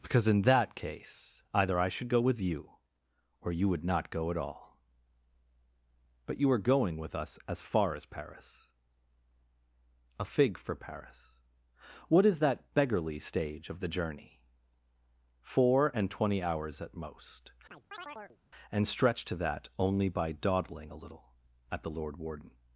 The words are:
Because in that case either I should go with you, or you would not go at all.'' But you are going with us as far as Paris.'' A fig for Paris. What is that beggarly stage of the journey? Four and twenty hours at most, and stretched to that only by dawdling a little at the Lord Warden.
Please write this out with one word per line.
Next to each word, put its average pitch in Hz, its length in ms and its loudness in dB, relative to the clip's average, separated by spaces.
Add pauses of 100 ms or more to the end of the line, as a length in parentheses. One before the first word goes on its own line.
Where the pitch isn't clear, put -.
Because 113 240 2
in 104 140 6
that 120 320 4
case - 680 -12 (100)
either 92 260 2
I 92 100 2
should 120 200 -6
go 120 120 4
with 120 200 0
you, 80 360 -2 (640)
or 87 120 -2
you 87 180 2
would 82 140 0
not 87 260 0
go 82 220 -2
at 85 60 -2
all.'' - 440 -8 (1400)
But - 140 -6
you 139 100 4
are 117 220 2
going 107 260 2
with 78 160 -6
us 78 240 -6 (100)
as 101 140 -4
far 101 320 2
as 73 140 -10
Paris.'' - 680 -16 (1500)
A 104 60 -2
fig 117 320 2
for - 160 -8
Paris. - 680 -14 (680)
What 180 180 8
is 185 140 6
that 143 340 0
beggarly 87 460 2
stage 76 500 -4
of 85 100 -8
the 90 80 -4
journey? 82 600 -6 (920)
Four 131 540 2
and 98 160 0
twenty 101 320 0
hours 78 400 -4
at - 140 -12
most, - 560 -14 (1200)
and 104 160 2
stretched - 420 0
to 92 80 -6
that 78 340 -4 (100)
only 98 300 2
by 82 240 -4
dawdling 78 580 -4
a 78 60 -14
little - 380 -18 (360)
at 87 140 -8
the 82 80 -4
Lord 78 240 -6
Warden. 78 400 -12 (200)